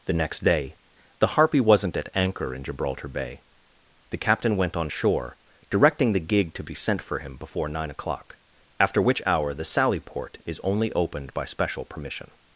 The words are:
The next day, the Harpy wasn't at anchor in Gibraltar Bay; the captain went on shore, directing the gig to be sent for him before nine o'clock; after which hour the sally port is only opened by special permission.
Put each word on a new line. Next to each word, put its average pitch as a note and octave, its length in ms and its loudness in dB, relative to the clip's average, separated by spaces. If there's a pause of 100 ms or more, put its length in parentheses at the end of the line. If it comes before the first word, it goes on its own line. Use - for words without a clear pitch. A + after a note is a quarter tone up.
The - 80 0
next D#2+ 300 0
day, D#2+ 320 2 (440)
the - 80 4
Harpy D3+ 340 4
wasn't G2+ 340 4
at D2+ 200 -2
anchor F#2 400 0
in C2+ 80 -8
Gibraltar C#2+ 440 -4
Bay; C2+ 340 -6 (680)
the - 80 -4
captain A2 400 2
went F2+ 180 0
on D#2+ 140 -2
shore, D2+ 500 0 (320)
directing A#2 440 4
the G2 60 2
gig F2 340 2
to - 100 -8
be D#2 100 -8
sent G2 280 0
for - 180 -6
him C#2 160 -10
before D#2 320 -4
nine D#2 240 -4
o'clock; - 460 -8 (420)
after G2 220 4
which G2+ 260 2
hour D2+ 280 2
the D2 120 -6
sally B2+ 340 2
port - 460 -10
is E2+ 180 -6
only G#2+ 300 0
opened D2 400 -2
by C#2+ 120 -4
special - 380 -4
permission. - 460 -10 (260)